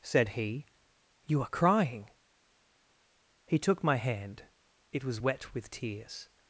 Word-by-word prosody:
said 115 Hz, -, +4 dB
he, 115 Hz, +6 st, -4 dB, 0.6 s
'you 150 Hz, -2 st, +3 dB
are 125 Hz, -, -5 dB
crying!' 170 Hz, -, +4 dB, 1.4 s
He 160 Hz, -, +2 dB
took 195 Hz, 0 st, +2 dB
my 145 Hz, -4 st, +5 dB
hand, 110 Hz, -6 st, -4 dB, 0.5 s
it 140 Hz, -2 st, -3 dB
was 125 Hz, -4 st, -3 dB
wet 130 Hz, +3 st, -2 dB
with 115 Hz, -3 st, -7 dB
tears.' 110 Hz, -3 st, -8 dB
125 Hz, 130 wpm, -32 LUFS, 110-150 Hz, 1.4 s, my